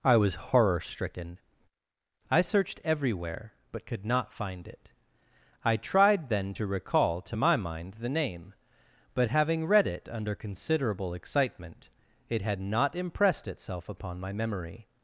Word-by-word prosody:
I 125 -3 +7
was 100 -5 +3
horror 100 -1 +4
stricken. 85 +1 -7 0.9
I 170 - +7
searched 195 +1 +1
everywhere, 110 - -2 0.2
but - - -8
could 95 - -7
not 125 -1 0
find 95 -4 -7
it. - - -17 0.7
I 115 -1 +3
tried 195 - +4
then 100 -3 -1
to 105 +1 -4
recall 90 -3 +1
to 115 - -7
my 165 +10 +4
mind 85 - -6
the 120 +1 -4
name; 100 - -2 0.6
but 125 -2 +2
having 160 +4 +2
read 210 +1 +6
it 85 - -6
under 105 -2 -3
considerable 105 - -2
excitement, 90 - -2 0.4
it 115 -2 -1
had 100 -1 -2
not 115 - 0
impressed 180 - +1
itself 90 -1 -6
upon 90 -3 -8
my 95 +1 -6
memory. 105 -2 -5
110 Hz, 150 wpm, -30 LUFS, 95-140 Hz, 0.9 s, I